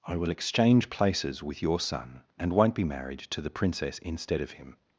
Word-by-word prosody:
"I 85 - -4
will 85 0 -1
exchange 120 +7 +4
places 95 -10 0
with 75 -1 -8
your 85 +1 +1
son, 65 -6 -5 0.2
and 85 +1 -1
won't 110 +3 +6
be 100 - 0
married 70 -4 -6
to - - -6
the - - -5
princess - - -2
instead 80 0 -4
of - - -6
him. 65 -1 -18
85 Hz, 205 wpm, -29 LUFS, 70-100 Hz, 0.2 s, won't